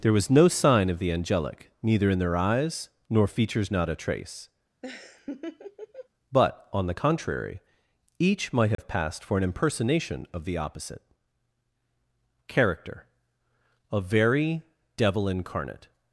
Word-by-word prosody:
There 110 - +4
was 105 -3 +2
no 150 +6 +9
sign 130 - +5
of 85 -2 -3
the 90 -2 -1
angelic, 85 0 -3
neither 110 -3 +3
in 95 -1 +1
their 85 -1 0
eyes 115 - -1 0.2
nor 110 -3 +4
features 110 -2 -1
not 85 -4 -1
a 80 - -3
trace; - - -8 1.8
but, - - +2
on 95 -3 -2
the 90 - -3
contrary, 145 - -2 0.6
each 190 +2 +1
might 115 -4 +3
have 110 - -4
passed - - -4
for - - -1
an 95 - +1
impersonation 150 - -1
of 90 -3 -9
the 90 -2 -4
opposite 75 -2 -8 1.5
character - - 0 0.8
a 105 - 0
very 120 - +2 0.3
"devil 105 -3 +1
incarnate!" 90 -2 -6
105 Hz, 130 wpm, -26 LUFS, 90-135 Hz, 1.8 s, no